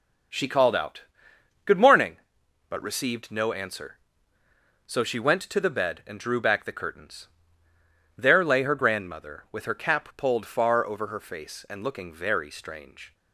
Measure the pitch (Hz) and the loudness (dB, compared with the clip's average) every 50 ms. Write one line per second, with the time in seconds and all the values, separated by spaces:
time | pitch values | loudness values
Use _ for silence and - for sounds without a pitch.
0 | _ _ _ _ _ _ - - 139 131 - 139 131 123 104 87 76 71 _ - | _ _ _ _ _ _ -6 -6 -6 0 4 4 4 4 4 0 -2 -4 _ -18
1 | - _ _ _ _ - _ _ _ _ _ _ _ - 196 180 226 277 262 175 | -20 _ _ _ _ -20 _ _ _ _ _ _ _ 2 6 8 10 8 10 8
2 | 117 87 80 _ _ _ _ _ _ _ _ _ _ _ 95 - - 104 - - | 6 0 -4 _ _ _ _ _ _ _ _ _ _ _ -8 -6 -6 -6 -6 -4
3 | 143 127 117 117 - - 107 107 110 113 95 95 95 92 - - 71 - - _ | -2 -2 -4 -4 -8 -8 -4 -2 -2 0 -2 -4 -8 -10 -10 -12 -14 -14 -16 _
4 | _ _ _ _ _ _ _ _ _ _ _ _ _ _ _ _ _ - - 131 | _ _ _ _ _ _ _ _ _ _ _ _ _ _ _ _ _ -4 -2 -2
5 | 117 - - 120 110 143 165 190 - - - 202 170 185 131 - 92 85 80 - | -2 -2 -4 -2 2 2 0 0 -2 -4 -4 -2 -2 -2 -2 -2 -4 -4 -4 -8
6 | _ - 104 101 - 117 120 123 110 113 104 - - - - - - 80 - 76 | _ -16 -16 -10 -6 -4 -4 0 2 0 0 0 -2 -10 -10 -8 -8 -8 -10 -12
7 | 76 - - - - _ _ _ _ _ _ _ _ _ _ _ _ _ _ _ | -20 -20 -20 -20 -20 _ _ _ _ _ _ _ _ _ _ _ _ _ _ _
8 | _ _ _ - 113 135 160 185 180 156 131 131 131 139 147 135 135 113 110 107 | _ _ _ 2 6 6 6 6 6 4 2 2 2 0 0 2 2 2 2 0
9 | 95 87 82 80 - 73 73 - - _ - 107 - 117 107 - - 165 156 151 | -4 -8 -12 -12 -14 -14 -16 -16 -18 _ -12 -10 -6 -6 -6 -4 -2 -2 -2 -2
10 | - - _ - - 135 123 113 101 - - 123 113 117 117 120 - - 107 101 | -4 -10 _ -4 0 0 0 0 -2 -4 -2 0 2 4 4 2 0 -2 -6 -8
11 | 107 101 107 101 - - 92 80 76 - - - - - 101 98 104 135 - - | -8 -8 -8 -12 -12 -12 -12 -12 -12 -14 -16 -18 -14 -14 -12 -8 -8 -8 -8 -8
12 | 92 85 78 80 87 104 107 92 73 73 - - - 82 80 78 71 65 69 - | -12 -12 -12 -8 -2 -2 -2 -2 -2 -8 -16 -16 -14 -14 -14 -14 -16 -20 -20 -20
13 | - - _ _ _ _ | -20 -20 _ _ _ _